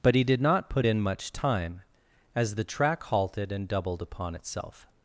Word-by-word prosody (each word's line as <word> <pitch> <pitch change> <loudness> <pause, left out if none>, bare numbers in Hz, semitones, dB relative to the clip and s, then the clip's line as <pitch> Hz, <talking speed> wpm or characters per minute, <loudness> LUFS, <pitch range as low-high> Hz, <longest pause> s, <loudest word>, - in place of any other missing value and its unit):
But 125 -1 +7
he 130 - +7
did 130 0 +3
not 160 +7 +4
put 135 -4 +2
in 110 -1 +4
much 95 -2 -2
time," 85 +1 -1 0.5
as 115 -3 +1
the 110 +1 -1
track 150 +6 +1
halted 100 +1 -1
and 100 -1 -4
doubled 90 -2 -2
upon 85 0 -7
itself. 85 - -9
105 Hz, 190 wpm, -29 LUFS, 95-130 Hz, 0.5 s, But